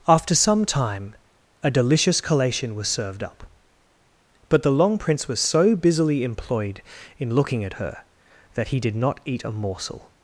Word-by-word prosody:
After 165 +2 +5
some 210 +6 +5
time 110 - -3 0.5
a 145 - +1
delicious 155 +7 +3
collation 130 -5 0
was 105 -1 -5
served 100 -4 -3
up; - - -11 1.1
but 155 - +4
the 145 - +3
long 185 +10 +3
prince 155 -7 -2
was 130 -6 -3
so 180 +8 +4
busily 165 - +2
employed 110 -4 -5 0.4
in 120 -4 -4
looking 135 -6 0
at 95 - -8
her, - - -9 0.5
that - - -3
he 135 - -2
did 115 -3 -3
not 130 +5 -1
eat 125 -4 -5
a - - -6
morsel. 100 -4 -8
135 Hz, 165 wpm, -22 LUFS, 110-160 Hz, 1.1 s, After